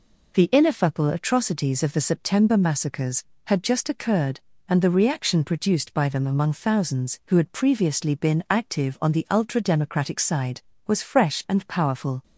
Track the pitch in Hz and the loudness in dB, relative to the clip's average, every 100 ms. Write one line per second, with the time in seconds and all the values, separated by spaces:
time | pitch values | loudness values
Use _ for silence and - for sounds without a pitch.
0 | _ _ _ - 175 269 320 - 170 - | _ _ _ 2 4 6 4 2 -2 0
1 | 147 160 - 254 - 160 139 131 151 156 | -2 -2 0 0 0 -2 -2 0 -2 -2
2 | - 165 - 202 214 220 175 147 143 - | -2 -4 0 2 4 4 2 0 -4 -4
3 | 127 127 - - - 196 - 247 - 285 | -6 -6 -10 -20 -2 -2 0 -2 -2 -6
4 | - 196 135 135 _ - - 185 180 180 | -2 0 0 -4 _ -20 0 2 4 4
5 | 226 311 - 165 147 165 196 165 - - | 2 0 0 0 0 -2 0 -2 -2 -2
6 | 143 135 135 139 151 147 220 220 170 131 | -2 0 -2 0 0 -2 0 0 0 -2
7 | 127 - _ 180 151 - 262 254 170 139 | -4 -8 _ 2 2 0 0 2 0 0
8 | 156 147 156 156 - 208 - - 135 131 | -2 0 0 0 0 -2 -2 -4 -4 -2
9 | 160 160 - 202 220 240 196 156 151 151 | -2 -2 0 -2 0 -2 0 0 0 -2
10 | 139 - - 151 127 123 _ _ - 214 | -4 -4 -2 -2 -4 -8 _ _ -4 -4
11 | - 277 170 - - 196 - - 147 131 | 0 2 2 -2 -4 -4 -2 -2 -2 -2
12 | 139 131 _ | -4 -6 _